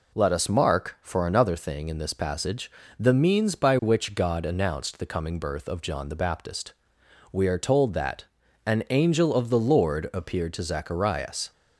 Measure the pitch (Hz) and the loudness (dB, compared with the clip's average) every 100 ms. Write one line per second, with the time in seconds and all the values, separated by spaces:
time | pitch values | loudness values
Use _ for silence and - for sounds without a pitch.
0 | _ 107 98 87 - 107 160 90 - - | _ 2 2 2 2 2 4 2 -2 -16
1 | - 92 87 104 107 82 - 73 78 78 | -6 -2 2 4 2 0 -4 -6 -6 -6
2 | 76 - 78 73 87 117 - - - - | -8 -6 -6 -4 -6 -6 -10 -16 -20 0
3 | 117 127 165 202 214 - 139 131 110 113 | 4 4 4 2 0 0 2 4 4 2
4 | - 104 87 82 82 87 98 71 - - | 0 -2 0 0 -2 0 0 -2 -8 -10
5 | - 87 80 85 76 71 - 85 - 71 | -6 -6 -4 -4 -4 -6 -6 -8 -6 -6
6 | 71 76 90 80 - - - _ _ _ | -6 -4 -2 -4 -8 -12 -12 _ _ _
7 | _ - - 95 95 90 - 139 131 85 | _ -20 -8 -2 0 0 2 4 4 0
8 | 69 - - _ _ _ - 110 - 131 | -4 -8 -18 _ _ _ -2 -2 2 2
9 | 170 160 165 120 120 120 113 151 82 76 | 4 4 2 2 2 2 4 4 4 -2
10 | - 95 - 92 85 - 85 78 - 87 | -4 -8 -4 -4 -4 -6 -4 -4 -4 -2
11 | 104 80 65 - - _ _ | -2 -2 -6 -10 -12 _ _